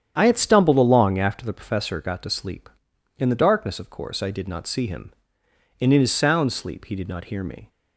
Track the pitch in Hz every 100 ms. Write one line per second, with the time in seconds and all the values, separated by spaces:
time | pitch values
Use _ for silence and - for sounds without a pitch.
0 | _ - 220 240 - 214 165 135 123 123
1 | 98 95 98 - 113 - - 107 - 87
2 | 90 90 - - 95 87 - _ _ _
3 | _ _ 127 120 165 214 101 - - -
4 | - - 98 101 95 85 - - 117 69
5 | - _ _ _ _ _ _ _ 127 143
6 | 127 - 147 165 135 - 92 69 - 95
7 | 90 87 - 101 92 - 110 _ _